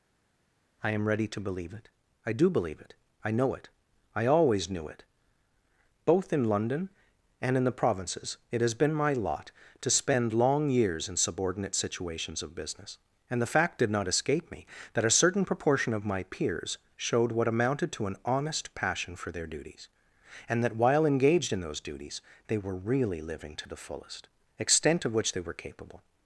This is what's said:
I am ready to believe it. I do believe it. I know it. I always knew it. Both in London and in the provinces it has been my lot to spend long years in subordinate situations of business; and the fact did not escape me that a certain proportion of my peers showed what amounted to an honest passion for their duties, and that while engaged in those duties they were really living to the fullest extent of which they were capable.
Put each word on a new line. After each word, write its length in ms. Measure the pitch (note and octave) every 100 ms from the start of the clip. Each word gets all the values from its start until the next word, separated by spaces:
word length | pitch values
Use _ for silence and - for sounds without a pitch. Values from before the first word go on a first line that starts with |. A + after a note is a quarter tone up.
| _ _ _ _ _ _ _ _
I 100 | A2
am 140 | G#2+ G#2+
ready 220 | G#2+ G#2+
to 120 | -
believe 340 | G#2 F#2 E2+
it. 160 | A2 - _ _ _
I 80 | -
do 160 | A2+ F3+
believe 320 | D3 E2+ D2+
it. 140 | - - _ _
I 100 | G#2+
know 220 | A2 C3
it. 140 | E2 - _ _ _ _ G#2
I 100 | A#2
always 440 | D#3+ D3+ G#2 F2
knew 180 | F#2 D#2
it. 160 | - _ _ _ _ _ _ _ _ _ _ -
Both 260 | F3+ -
in 160 | D#3 A2+
London 400 | G#2 A2+ C#3+ F#3+ _ _ _ _ _
and 160 | B2 C3
in 80 | B2+
the 140 | -
provinces 580 | C3 F#2+ F2+ - B2+ - _
it 120 | A#2+
has 120 | A#2
been 200 | A2+ D3
my 180 | D#3 D3
lot 400 | C3 F#2 C#2+ - _ - _
to 80 | C3
spend 420 | - - B2+ A#2
long 380 | A2 B2 C#3+ D3+
years 380 | B2+ G#2 D#2+ -
in 100 | -
subordinate 580 | - F2 F#2 F#2 G2 -
situations 680 | G2 - F2 E2 - D#2+
of 140 | D#2+ D#2+
business; 420 | D#2+ - G2+ - _ _ _
and 120 | A#2+
the 100 | A#2+
fact 260 | - E3+ -
did 120 | A2+
not 180 | G#2 F#2
escape 420 | - - D3 -
me 160 | A2 - - -
that 100 | -
a 60 | A2+
certain 340 | - E3+ G3
proportion 480 | F#3 F#3 - C#3 -
of 140 | G#2+ G#2
my 180 | F#2+
peers 540 | F2+ - C#3 E2 - - _ -
showed 360 | - A#2+ A#2+
what 160 | A2+ A#2
amounted 440 | A2+ A#2+ C#3 D#3
to 140 | - G2+
an 100 | G2
honest 500 | - C3 D3+ D3+ -
passion 420 | - G2 F2 - E2+
for 160 | -
their 140 | E2+ D#2+
duties, 440 | D#2 C#2 - - _ _ _ - - -
and 160 | A#2+
that 140 | A#2+ A2+
while 260 | A#2+ D3
engaged 480 | C#3+ C#3 C#3 F3 C#3
in 80 | G2+
those 220 | E2 D2+
duties 400 | - C#2+ D2 - _ - -
they 80 | G#2+
were 200 | G2 F#2
really 440 | G2 C3+ A2+ E2
living 340 | D#2 D#2 D#2 D2+
to 120 | -
the 80 | D#2+
fullest 540 | - C#2+ - - - _ _ -
extent 460 | F2+ - D3 E3
of 100 | B2+
which 180 | A2 G#2
they 80 | F#2
were 140 | E2+
capable. 480 | D#2+ - - E2 - _ _